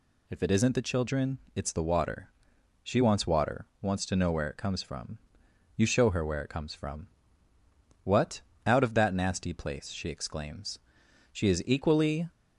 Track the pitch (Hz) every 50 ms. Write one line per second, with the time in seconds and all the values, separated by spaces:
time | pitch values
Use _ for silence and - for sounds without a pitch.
0 | _ _ _ _ _ _ - - 90 82 98 98 120 131 123 131 120 - - 127
1 | 127 113 135 135 131 135 135 - - - _ - - - - 85 80 80 85 85
2 | 76 - - - - _ _ _ _ _ _ _ _ _ _ _ _ - - 120
3 | 127 113 104 98 - - 80 78 73 - - - - _ _ _ - 98 98 95
4 | - - 101 95 90 87 82 78 78 73 - - - 98 95 90 - - 69 64
5 | 60 - 107 - _ _ _ _ _ _ _ _ _ _ _ - 110 - - -
6 | 123 110 85 87 80 78 76 73 76 - - 85 76 76 - - - 71 69 76
7 | - - _ _ _ _ _ _ _ _ _ _ _ _ _ _ _ _ _ _
8 | _ 95 95 113 160 - - - _ _ _ _ _ 110 117 135 131 117 110 113
9 | 107 104 95 92 90 92 90 - - 87 82 - - 78 69 71 - - - -
10 | - 85 73 - - - - 78 76 76 76 98 101 - - - _ _ _ _
11 | _ _ _ _ _ _ _ - 113 104 90 85 - - 127 147 - 170 156 156
12 | 156 156 156 156 170 165 _ _ _ _ _